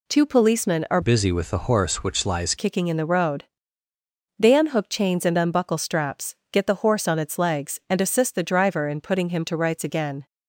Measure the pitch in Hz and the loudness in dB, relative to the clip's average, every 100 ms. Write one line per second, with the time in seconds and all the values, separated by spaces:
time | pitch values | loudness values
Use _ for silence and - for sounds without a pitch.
0 | _ 285 294 254 220 226 - 165 - - | _ 0 4 4 4 2 0 -2 0 0
1 | - 117 98 85 82 98 - 113 87 - | 2 2 2 0 -2 -4 0 0 0 -2
2 | 98 - 101 87 90 - 202 - 175 160 | -4 -4 -4 -4 -4 -4 -2 -2 -2 -2
3 | 156 180 170 143 - _ _ _ _ _ | 0 0 0 -4 -12 _ _ _ _ _
4 | _ _ _ - 220 285 311 247 - - | _ _ _ 2 6 6 4 0 -2 -2
5 | 196 175 180 170 170 175 180 160 - 165 | 0 2 2 2 2 0 -2 -4 -2 -2
6 | 147 - - - _ 196 196 190 220 214 | -4 -6 -12 -14 _ -2 0 0 0 0
7 | - 160 151 - 175 151 147 - _ 190 | 0 -2 -4 -2 -2 -2 -6 -14 _ -2
8 | 190 - 254 - 170 185 196 180 147 147 | 0 0 0 -2 -2 0 0 0 -4 -6
9 | - 190 175 175 165 160 165 160 151 160 | -4 -4 -2 -4 -4 -2 -2 -2 -4 -4
10 | 147 139 139 _ | -4 -8 -14 _